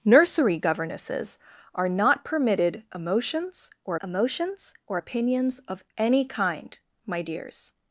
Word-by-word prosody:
Nursery 255 Hz, -, +7 dB
governesses 160 Hz, 0 st, -2 dB, 0.4 s
are 180 Hz, 0 st, +1 dB
not 205 Hz, +10 st, +4 dB
permitted 215 Hz, -, +1 dB
emotions 240 Hz, -, -2 dB, 0.2 s
or 180 Hz, -, -3 dB
emotions 260 Hz, -, -2 dB, 0.2 s
or -, -, -2 dB
opinions 255 Hz, +1 st, 0 dB
of 185 Hz, 0 st, -8 dB
any 250 Hz, +5 st, +4 dB
kind, 265 Hz, -, -3 dB, 0.3 s
my 175 Hz, -4 st, -3 dB
dears." 165 Hz, -1 st, -7 dB
225 Hz, 115 wpm, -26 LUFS, 180-265 Hz, 0.4 s, Nursery